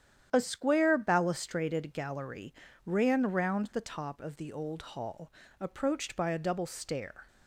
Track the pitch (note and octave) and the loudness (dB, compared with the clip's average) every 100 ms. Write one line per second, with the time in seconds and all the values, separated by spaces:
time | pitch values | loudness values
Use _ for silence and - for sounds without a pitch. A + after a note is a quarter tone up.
0 | _ _ _ B3+ B3 - C4 D4+ D#4+ D#4 | _ _ _ 2 2 -2 4 6 6 4
1 | G#3 F3 F3 F3 - E3+ D#3+ D#3+ D3+ D#3 | 4 4 4 0 -4 -2 0 -2 -4 -6
2 | C#3+ C#3 C3+ G2+ G#2 - - - - F#3+ | -6 -6 -8 -10 -12 -16 -20 -14 -2 2
3 | B3 C4 A#3 F#3 F3+ G3 G#3 A3 A3 - | 4 4 2 2 2 0 -2 -4 -6 -8
4 | D3 C#3+ D#3 D3 D3+ - D3+ D#3+ - - | -8 -8 -10 -8 -8 -6 -6 -8 -10 -8
5 | A2+ - E3 - - _ F#3+ - C#4 D#4 | -8 -8 -16 -20 -20 _ -10 -2 -2 0
6 | - - E3+ E3 F3 F3+ E3+ - - C#3+ | -4 -2 -2 0 -2 -2 -4 -8 -6 -6
7 | G#2 - - _ | -6 -14 -20 _